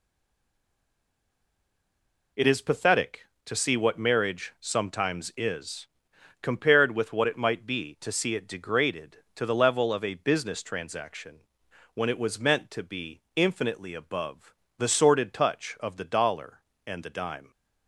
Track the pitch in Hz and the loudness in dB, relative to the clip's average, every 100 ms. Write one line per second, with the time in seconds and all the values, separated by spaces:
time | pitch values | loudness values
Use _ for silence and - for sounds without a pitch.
0 | _ _ _ _ _ _ _ _ _ _ | _ _ _ _ _ _ _ _ _ _
1 | _ _ _ _ _ _ _ _ _ _ | _ _ _ _ _ _ _ _ _ _
2 | _ _ _ - 135 135 - 147 180 156 | _ _ _ 2 4 4 0 2 6 4
3 | 73 - _ _ - - - 120 110 110 | 2 -10 _ _ -8 -4 0 2 2 2
4 | 113 120 101 90 - _ - 117 101 110 | 2 2 0 -4 -12 _ -4 -2 -2 -4
5 | 95 87 82 - 113 80 69 - - _ | -4 -4 -10 -6 -4 -4 -10 -14 -16 _
6 | _ _ - _ - 123 156 147 139 113 | _ _ -20 _ -6 0 6 6 6 2
7 | 110 110 113 - 117 117 110 127 73 76 | -2 0 0 2 0 0 -4 -6 -8 -10
8 | - - 123 110 98 95 90 117 147 87 | -8 -4 -4 -4 -8 -12 -2 0 0 -4
9 | 76 - _ - 117 117 127 123 117 104 | -16 -20 _ -6 -2 4 4 4 0 0
10 | 104 90 - 160 120 85 - 92 82 82 | -4 -2 0 0 -2 -8 -6 -8 -6 -10
11 | 73 - - 78 _ _ _ - _ - | -12 -14 -16 -20 _ _ _ -20 _ -2
12 | 117 120 113 98 131 151 - - 90 95 | -2 0 -2 0 2 2 0 -12 -10 -10
13 | 82 78 _ - 185 - 120 107 95 85 | -10 -14 _ 0 2 2 -4 -4 -10 -12
14 | 80 92 78 71 - _ _ _ 123 - | -6 -6 -6 -10 -20 _ _ _ -2 6
15 | 151 143 110 - 131 - - - 107 92 | 6 6 0 0 0 0 -14 -8 -8 -8
16 | 82 113 117 87 65 - _ _ - 90 | -2 2 2 0 -10 -20 _ _ -12 -10
17 | 82 92 87 71 69 _ _ _ | -10 -8 -8 -10 -14 _ _ _